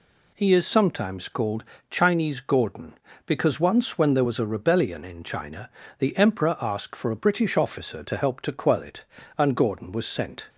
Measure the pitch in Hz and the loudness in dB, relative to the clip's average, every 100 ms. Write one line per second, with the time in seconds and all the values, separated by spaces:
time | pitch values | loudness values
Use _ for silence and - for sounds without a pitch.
0 | _ _ _ _ 202 180 - - 196 - | _ _ _ _ 4 4 4 2 2 0
1 | 98 95 - - 110 110 - - _ - | -6 -6 -8 -2 -2 -2 -8 -20 _ 2
2 | 180 175 156 131 - 135 107 - 82 - | 2 4 0 -4 0 2 2 -4 -16 -18
3 | _ - - 147 160 139 175 226 - - | _ -20 -6 0 0 2 2 2 0 2
4 | 151 131 123 117 107 107 156 180 117 82 | 4 4 2 0 -2 0 2 2 0 -4
5 | 90 85 82 - 73 80 117 - - _ | -12 -14 -8 -8 -8 -14 -16 -20 -20 _
6 | 135 - 214 214 160 165 113 101 - - | -4 4 2 4 -2 0 -4 -4 -8 -6
7 | 120 113 208 202 - - 151 - - 80 | -4 0 0 2 0 2 0 -4 -12 -12
8 | 73 104 139 127 - - 151 113 - - | -6 -2 -2 -2 -8 0 2 2 -2 -18
9 | _ - - - 143 120 120 92 85 107 | _ -20 -12 0 0 4 0 0 -8 -6
10 | - - 82 - - | -6 -6 -6 -10 -18